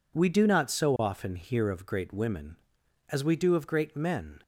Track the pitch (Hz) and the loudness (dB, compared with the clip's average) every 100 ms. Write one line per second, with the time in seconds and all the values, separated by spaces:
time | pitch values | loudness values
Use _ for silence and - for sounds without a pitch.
0 | _ 156 180 185 214 185 135 - 151 127 | _ 0 2 4 4 4 2 0 2 2
1 | 107 98 101 90 - 120 107 95 98 101 | 0 -2 -8 -8 -4 0 0 -2 -4 -6
2 | 90 98 113 92 73 80 _ _ _ _ | -4 -4 -4 -4 -8 -18 _ _ _ _
3 | _ 143 143 165 180 175 139 156 156 147 | _ -2 0 2 2 2 0 -4 -2 -4
4 | 165 147 78 76 | -4 -4 -6 -16